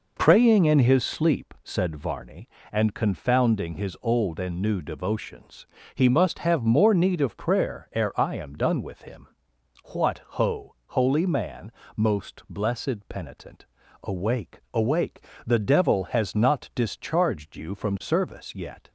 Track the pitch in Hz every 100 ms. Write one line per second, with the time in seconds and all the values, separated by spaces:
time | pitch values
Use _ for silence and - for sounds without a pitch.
0 | _ - - 202 240 214 156 151 123 135
1 | - - 160 92 - - - - 90 76
2 | 82 67 - 80 113 _ - 107 110 -
3 | 107 92 - 127 120 104 85 80 101 -
4 | 117 120 98 80 92 87 107 98 76 76
5 | 92 107 - 62 - - - - - -
6 | 127 131 180 - 165 165 113 127 214 190
7 | 185 175 131 - - 196 95 - - 113
8 | 107 - 151 127 73 71 135 165 76 -
9 | - - - _ _ _ _ _ - 165
10 | 151 - - - 107 76 - _ _ -
11 | 127 147 185 143 80 62 107 _ - -
12 | 107 104 - - - 87 107 120 - 107
13 | _ 98 92 - - - - _ _ _
14 | - 92 98 123 - - _ 117 110 160
15 | 156 - - - - 117 101 147 170 101
16 | 92 117 104 107 120 147 - - 113 -
17 | - 165 175 85 76 78 78 101 107 98
18 | - 170 156 - - 98 85 - -